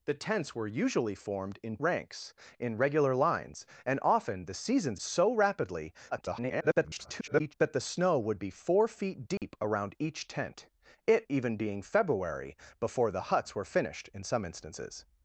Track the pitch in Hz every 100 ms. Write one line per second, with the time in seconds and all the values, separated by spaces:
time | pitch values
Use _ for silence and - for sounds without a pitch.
0 | - 143 165 214 143 120 107 113 254 196
1 | 113 95 - 98 95 101 113 107 156 139
2 | - - - _ - - 120 107 143 151
3 | 139 127 160 113 62 - - - 123 135
4 | 156 220 - 95 87 95 - 269 156 101
5 | - - 196 233 202 98 127 85 80 -
6 | - 127 - 101 127 139 156 - 156 -
7 | - - - - 151 - 156 131 - -
8 | 180 147 107 101 98 - - 190 220 -
9 | 196 165 113 190 107 - 107 107 101 -
10 | 156 - - - 92 - - _ - -
11 | - 220 - 139 120 107 110 101 - 202
12 | 196 107 87 69 69 - - - 113 -
13 | 113 92 - 170 - 104 98 180 135 -
14 | - 95 95 123 90 - 78 - 58 -
15 | - _